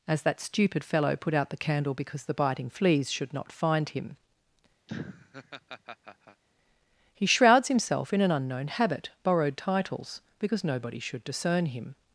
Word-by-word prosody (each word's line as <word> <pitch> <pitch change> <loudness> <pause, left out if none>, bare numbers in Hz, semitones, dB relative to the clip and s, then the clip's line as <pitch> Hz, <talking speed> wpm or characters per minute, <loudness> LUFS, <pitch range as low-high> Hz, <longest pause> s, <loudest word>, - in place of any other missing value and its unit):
As 155 -2 -1
that - - 0
stupid 200 -8 0
fellow 150 -1 +1
put 165 - -5
out 145 -2 +1
the - - -9
candle 145 -2 -1
because 145 0 -9
the 155 - -3
biting 135 -4 -1
fleas 145 -2 +2
should 140 -1 -4
not 135 - -8
find 155 -2 0
him; - - -9 3.0
he 200 - -2
shrouds 245 +5 +8
himself 240 -6 0
in 200 - +3
an 190 -3 +4
unknown 130 -2 -3
habit, 230 +8 -1
borrowed 160 -7 +2
titles, 190 +2 -4 0.2
because 210 -2 -2
nobody 125 -6 -4
should 125 +2 -8
discern 170 +5 -1
him. 125 -2 -9
155 Hz, 150 wpm, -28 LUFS, 140-190 Hz, 3.0 s, shrouds